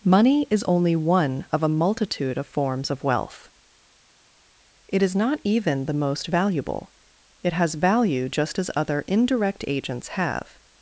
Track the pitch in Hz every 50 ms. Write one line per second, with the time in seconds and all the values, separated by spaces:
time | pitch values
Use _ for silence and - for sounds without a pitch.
0 | - 185 185 196 220 254 277 294 285 - 214 202 - - 180 175 175 170 165 165
1 | 156 160 180 185 156 135 131 135 175 - - 151 156 156 156 156 165 190 220 -
2 | 214 - - - 143 131 123 139 139 - - 151 143 135 131 131 139 - 143 131
3 | - 135 123 110 - - - - - - _ _ _ _ _ _ _ _ _ _
4 | _ _ _ _ _ _ _ _ _ _ _ _ _ _ _ _ _ - - 190
5 | 196 185 185 190 214 247 302 302 - 208 208 233 202 170 139 135 135 151 147 147
6 | 147 139 139 - - - 165 170 190 208 185 147 - - 50 52 - - _ _
7 | _ _ _ _ _ _ _ _ - 175 165 175 175 160 160 151 170 185 208 240
8 | 240 196 143 127 127 131 - - 147 - - - 180 - - 147 151 - 147 147
9 | - - 190 214 247 240 269 233 208 196 196 - - - 143 139 - - 127 123
10 | - - - - 180 143 - - - - - - _ _ _ _